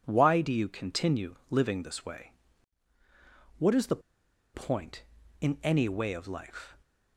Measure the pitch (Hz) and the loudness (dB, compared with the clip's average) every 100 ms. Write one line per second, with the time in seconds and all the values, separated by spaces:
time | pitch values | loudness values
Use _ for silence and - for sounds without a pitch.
0 | - 110 147 170 139 120 101 - 95 - | 0 4 6 4 2 0 -2 -4 -6 -2
1 | 170 131 87 90 _ 131 117 95 80 - | 0 0 -2 -12 _ 0 0 -2 -6 -10
2 | 87 80 - _ _ _ _ _ _ _ | -10 -12 -16 _ _ _ _ _ _ _
3 | _ - - - - - 170 254 - - | _ -20 -20 -20 -20 0 4 4 0 -4
4 | _ _ _ _ _ - - 117 80 - | _ _ _ _ _ -12 -4 -4 -4 -16
5 | - - - - 147 143 151 156 113 95 | -18 -20 -20 -4 -2 0 2 2 2 0
6 | 110 85 98 87 82 - - - _ _ | -2 -4 -8 -10 -10 -16 -18 -20 _ _
7 | _ | _